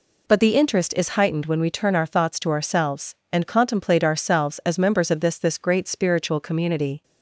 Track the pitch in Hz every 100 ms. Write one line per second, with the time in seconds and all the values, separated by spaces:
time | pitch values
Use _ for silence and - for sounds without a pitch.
0 | _ _ _ 208 220 226 294 190 170 -
1 | 170 - 202 151 151 160 165 - 208 180
2 | 160 185 165 - 170 151 147 143 151 143
3 | - - _ 175 170 226 247 208 - 170
4 | 160 156 - 170 147 - - 170 185 208
5 | 165 156 170 - 165 - - 185 - -
6 | 185 170 - 151 - 160 170 160 143 143
7 | _ _